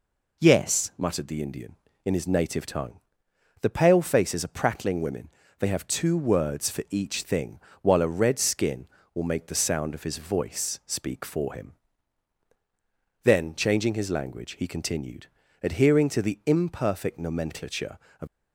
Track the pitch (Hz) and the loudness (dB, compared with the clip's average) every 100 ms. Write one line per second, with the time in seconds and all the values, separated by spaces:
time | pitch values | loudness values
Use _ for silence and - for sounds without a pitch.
0 | _ _ _ _ 160 127 - - - - | _ _ _ _ 6 8 4 -2 -2 -4
1 | 87 85 71 78 71 64 57 - _ _ | -4 -4 -6 -6 -6 -8 -14 -18 _ _
2 | 98 95 85 90 82 85 - 78 62 - | -2 0 2 2 2 -4 -4 -6 -6 -12
3 | _ _ _ _ _ _ - - 170 180 | _ _ _ _ _ _ -4 4 6 6
4 | 160 123 92 87 82 - 120 - 101 90 | 4 2 2 -2 -6 -2 -2 0 -4 -2
5 | 80 64 - _ _ _ 98 95 - - | -2 -6 -14 _ _ _ -2 -2 -4 -2
6 | 170 170 135 92 76 71 - - - 101 | 0 0 4 4 2 -2 -6 -6 -4 -4
7 | 95 - - 90 60 57 - - 95 90 | -4 -6 -2 -2 -4 -12 -20 -2 4 4
8 | 82 85 113 131 - - 82 65 65 _ | 4 2 2 2 -2 0 -2 -2 -12 _
9 | _ 87 85 82 - 82 - 82 78 73 | _ -4 -2 -4 -4 -4 0 0 -2 -6
10 | 82 78 80 95 57 - - - - - | -8 -8 -2 -2 -2 -6 -6 -8 -8 -8
11 | 71 64 - 80 69 58 50 _ _ _ | -6 -8 -8 -6 -6 -8 -14 _ _ _
12 | _ _ _ _ _ _ _ _ _ _ | _ _ _ _ _ _ _ _ _ _
13 | _ _ - 95 80 80 110 107 113 110 | _ _ 4 4 2 -2 0 2 0 -2
14 | 98 82 65 58 60 - 90 85 - 82 | -2 -4 -4 -10 -14 -8 -6 -6 -4 -4
15 | 65 62 - _ _ _ 87 85 143 151 | -6 -12 -18 _ _ _ -4 4 6 6
16 | 147 123 101 - - 160 175 - 113 95 | 4 0 -2 -2 0 2 0 -2 -2 -2
17 | 98 - 85 82 80 80 71 - - - | -6 -6 -4 -4 -4 -8 -10 -8 -8 -10
18 | _ _ - _ _ | _ _ -16 _ _